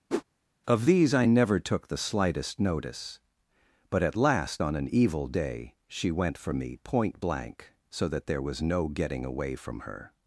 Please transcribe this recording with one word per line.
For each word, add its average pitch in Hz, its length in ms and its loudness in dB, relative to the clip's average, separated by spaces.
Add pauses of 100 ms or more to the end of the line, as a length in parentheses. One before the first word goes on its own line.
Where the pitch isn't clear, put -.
(680)
Of 117 200 2
these 165 280 6
I 123 120 4
never 113 340 6
took - 300 -4
the 73 80 -4
slightest 87 600 -2
notice; 76 600 -2 (720)
but 92 120 2
at 80 140 0
last 110 480 0
on 76 160 0
an 69 120 -2
evil 80 380 2
day 64 480 -4 (140)
she - 220 -4
went 82 260 -2
for - 160 -6
me 65 300 -4
point 113 400 -2
blank, 67 520 -6 (200)
so - 160 -2
that 73 180 -4
there 71 160 -2
was 69 180 -6
no 82 280 0
getting 71 360 -4
away 67 300 -4
from 58 280 -10
her. 50 300 -14 (160)